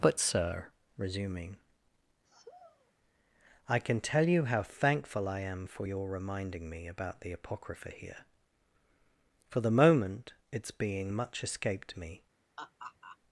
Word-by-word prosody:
"But, - - +6
sir," - - +2 0.3
resuming, 95 -1 -5 2.1
"I - - +4
can 115 -3 0
tell 155 +8 +4
you 170 -4 +5
how 110 -4 +1
thankful 140 -9 +1
I 95 0 -3
am 95 -1 -6
for 100 - -8
your 95 0 -4
reminding 95 -3 -6
me 85 +1 -11
about 90 +1 -8
the 90 - -8
apocrypha 85 - -10
here. - - -14 1.3
For 125 - 0
the 115 -1 +2
moment, 120 - +7 0.2
its - - -6
being 100 -2 -3
much 120 +3 -4
escaped 100 -3 -3
me. 85 -2 -12
95 Hz, 120 wpm, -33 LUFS, 95-115 Hz, 2.1 s, moment